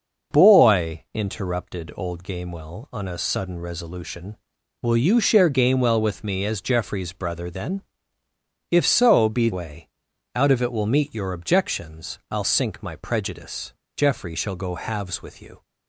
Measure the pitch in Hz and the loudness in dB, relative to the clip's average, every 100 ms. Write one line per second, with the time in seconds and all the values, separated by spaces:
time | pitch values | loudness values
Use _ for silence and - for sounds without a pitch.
0 | _ _ _ 143 196 196 120 98 82 78 | _ _ _ 6 8 10 8 6 0 -6
1 | _ 110 98 - 92 90 - 90 82 - | _ -4 -4 -2 -2 -4 -4 -8 -8 -6
2 | 90 87 87 90 90 85 78 90 120 113 | -6 -6 -6 -6 -4 -8 -8 -10 -10 -6
3 | 98 87 - 113 92 87 85 82 82 87 | -6 -4 -4 -4 -4 -4 -6 -6 -8 -8
4 | 82 87 90 110 _ _ _ _ 117 117 | -8 -10 -10 -12 _ _ _ _ 0 2
5 | 143 233 - 214 175 135 127 131 123 113 | 4 2 4 4 4 4 2 2 2 2
6 | 107 - 104 95 101 110 - 123 - 101 | 0 -2 -4 -2 -2 -4 0 0 0 -4
7 | 90 - 90 85 87 87 113 196 _ _ | -6 -6 -6 -4 -6 -6 -4 -6 _ _
8 | _ _ _ _ _ _ _ 170 - - | _ _ _ _ _ _ _ 2 2 2
9 | 247 147 110 110 117 92 82 78 - _ | 6 6 4 2 0 0 -8 -12 -18 _
10 | _ _ _ 123 139 127 120 120 104 139 | _ _ _ 0 2 4 2 0 2 2
11 | 147 107 95 87 - 185 - - 82 78 | 0 -4 -4 -4 0 0 0 -8 -10 -14
12 | - - _ 107 101 - 120 - 95 80 | -14 -14 _ -4 -2 0 -2 -4 -10 -10
13 | - 117 101 85 - - - _ _ - | -4 -4 -2 -8 -12 -12 -14 _ _ 0
14 | 143 131 87 82 - 92 92 87 - 107 | 0 0 -6 -6 -6 -4 -4 -4 -4 -4
15 | 98 - 80 - - - _ _ | -4 -8 -10 -16 -20 -20 _ _